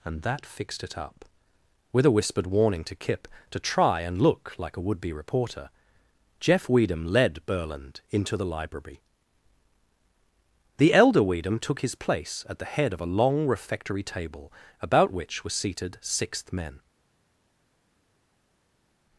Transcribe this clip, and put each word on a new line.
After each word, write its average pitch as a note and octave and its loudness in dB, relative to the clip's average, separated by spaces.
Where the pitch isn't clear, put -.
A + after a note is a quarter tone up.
And D#2+ -8
that B2+ -4
fixed - -10
it - -12
up. - -12
With C3 4
a D3 8
whispered G2+ 0
warning G2 4
to - -12
Kip - -6
to G2+ -8
try A#2 2
and F2+ -2
look - 2
like E2 -8
a F#2 -8
would F#2 -2
be E2+ -4
reporter, D#2 -6
Jeff F3+ 2
Weedham F#2 2
led F#2 2
Burland D#2 -6
into G#2 0
the F#2+ -2
library. D#2+ -8
The D#3 6
elder G#3+ 8
Weedham F#2 0
took - -4
his B2 -4
place - -4
at F2+ -8
the - -10
head C3+ 0
of E2 -8
a F2 -4
long C3+ 2
refectory G2+ -4
table D#2 -10
about C3 4
which E2+ -6
were - -6
seated F2+ -6
sixth - -6
men. D#2 -8